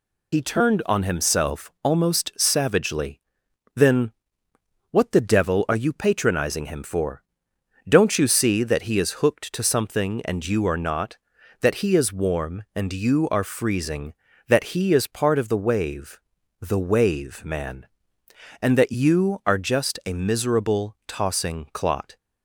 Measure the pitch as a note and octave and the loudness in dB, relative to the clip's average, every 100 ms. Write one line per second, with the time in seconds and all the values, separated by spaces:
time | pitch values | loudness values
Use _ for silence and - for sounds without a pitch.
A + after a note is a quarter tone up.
0 | _ _ _ D#3 - - A#3 G#3+ - G#2 | _ _ _ -2 -2 0 2 2 2 0
1 | F#2+ F2 - F#2 D2+ D2+ - _ C3+ E3 | 0 -2 0 2 0 -2 -12 _ 0 2
2 | E3+ E3+ - - - D3+ C3+ G2+ - D2+ | 2 0 -4 -2 0 0 0 -2 -2 -4
3 | C#2+ C#2 _ _ _ _ _ A#2+ C#3 B2+ | -6 -8 _ _ _ _ _ 4 4 4
4 | A#2 _ _ _ _ _ _ _ _ G3 | 0 _ _ _ _ _ _ _ _ 0
5 | B3 E3 A2+ G#2 F#2 F#2+ G#2 A2+ C#3 - | 4 2 4 4 4 0 2 0 -2 -2
6 | G#3 G3 B2 E2+ D2+ D#2 D2 D2+ C2+ E2+ | -2 0 0 0 -4 -6 -8 -10 -6 -4
7 | D2+ C2+ _ _ _ _ _ _ - D3 | -4 -6 _ _ _ _ _ _ 4 6
8 | G#3+ - C3+ - B2 G#2 A#2 A2 G#2 G#2+ | 6 2 2 2 2 2 2 0 0 0
9 | E2+ - D3 - - - A#2 A#2+ G#2+ G#2+ | 0 0 -2 -2 -12 -4 -2 -2 -2 -2
10 | G2 G#2 - F2+ E2 G#2 G2+ E2 E2 D#2 | -2 -4 -4 -6 -2 0 0 0 -2 -4
11 | G2+ - _ _ - _ A#2+ - G3+ F3+ | -6 -12 _ _ -20 _ 0 0 0 0
12 | B2+ F#2+ F#2+ F2 D#2+ F#2 - G#2 F#2+ F#2+ | 0 -2 -2 -2 -4 -10 -10 -6 -6 -2
13 | A2+ D3 D#3+ G#2 F#2+ - A#2 F#2+ D#2+ D2 | 0 0 0 -2 -4 -4 -4 -2 -4 -8
14 | D2 - _ _ - A#2 - F3+ F#3+ D3 | -10 -16 _ _ 0 0 2 -4 2 2
15 | - - D3 D3 G#2+ A2 G#2 A2+ D#2 C#2+ | 0 -2 0 0 0 -2 0 -2 -2 -6
16 | C#2+ - _ _ _ _ F2+ G2+ F2+ A2 | -16 -20 _ _ _ _ -4 -2 0 2
17 | A2 D2 C2+ - D2+ D#2 C2+ C2 - _ | 2 0 -8 -12 -8 -8 -8 -12 -18 _
18 | _ _ _ - - - B2+ B2+ B2 A#2+ | _ _ _ -20 -20 -4 2 4 2 2
19 | C#3+ E3+ F#3+ G3 G2+ G2 F#2 C3 - - | 2 4 2 0 0 0 0 -2 -2 -8
20 | - F2+ F#2+ A#2 B2 A#2 G#2 G#2 G#2 _ | -6 -4 -2 -2 0 0 2 -2 -2 _
21 | - - G2 - F2 E2 D#2 - F2+ D2 | -16 -4 -2 -2 -4 -6 -10 -4 -2 -2
22 | - - _ _ | -6 -20 _ _